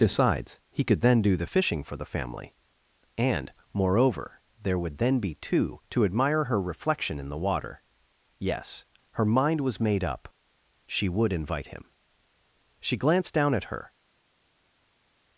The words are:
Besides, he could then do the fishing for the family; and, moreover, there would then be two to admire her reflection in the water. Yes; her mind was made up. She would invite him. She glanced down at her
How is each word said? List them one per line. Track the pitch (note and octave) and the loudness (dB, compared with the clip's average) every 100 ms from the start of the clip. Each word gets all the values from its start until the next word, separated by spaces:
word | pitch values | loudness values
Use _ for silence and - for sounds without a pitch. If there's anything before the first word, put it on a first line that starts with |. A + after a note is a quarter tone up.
Besides, | G#2+ - B2 C#2+ - - _ | 6 6 4 2 -4 -14 _
he | - | -6
could | C3 F#2 | 0 4
then | A#2+ A#2+ | 6 6
do | G2+ F2+ | 4 2
the | |
fishing | F2 F#3+ F3+ D#2 | 2 0 0 -2
for | C#2+ C#2+ | -6 -8
the | D2 | -6
family; | E2+ B1 A1 G1+ _ _ _ _ _ _ - | -6 -6 -10 -14 _ _ _ _ _ _ -2
and, | B2+ F2 C2 - _ | 0 0 -6 -14 _
moreover, | G2+ F#2+ G2 C3 E2 - - _ _ | -2 2 4 4 0 -10 -16 _ _
there | G2 F#2 | -2 0
would | E2+ D2 | -2 0
then | A#2+ C3+ | 0 2
be | G#2 | -2
two | D2 - E3+ E2+ - _ | -6 -2 -2 -2 -6 _
to | B2+ | 0
admire | G2+ G2+ C#3 D#3 | 0 2 0 0
her | B2+ A2 | 0 -2
reflection | F2+ D#2+ D3 D3+ - D2 | -2 -4 -4 -2 -4 -6
in | C#2 | -6
the | D2 | -4
water. | F#2 E2+ - - _ _ _ _ _ _ | -2 -2 -4 -16 _ _ _ _ _ _
Yes; | F#2+ - - - _ _ _ | -4 -4 -6 -12 _ _ _
her | - | 0
mind | G#2+ A#2 D3 D#3+ | 2 4 2 0
was | C3 A2 | -2 0
made | A2 G2+ | 0 0
up. | E2+ A#1+ - _ _ _ _ _ _ | -2 -6 -12 _ _ _ _ _ _
She | - F#2+ | -4 -2
would | F2+ A2 | 0 0
invite | E2+ D2+ D#2 - | 0 -2 -6 -6
him. | - - _ _ _ _ _ _ _ _ _ | -16 -18 _ _ _ _ _ _ _ _ _
She | - A#2 | -4 0
glanced | C#3 F3+ - | 2 2 2
down | D#3 D3 | 0 2
at | A#2 - | 0 -2
her | - - _ _ _ _ _ _ _ _ _ _ _ _ _ _ | -10 -10 _ _ _ _ _ _ _ _ _ _ _ _ _ _